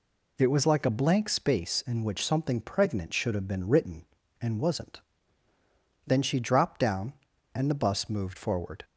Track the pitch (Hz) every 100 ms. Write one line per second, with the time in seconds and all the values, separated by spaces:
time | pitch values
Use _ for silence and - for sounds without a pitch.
0 | _ _ _ - 127 143 156 151 127 107
1 | 143 202 214 - - 113 85 - - 117
2 | 110 95 - 156 156 120 - - 196 104
3 | 82 - 127 104 95 95 92 151 92 80
4 | - _ _ _ 120 110 160 - - -
5 | _ _ _ _ _ _ _ _ _ _
6 | - 135 131 135 117 131 170 - 120 95
7 | 107 - _ _ _ 113 139 143 104 98
8 | - 104 95 - - 92 85 80 -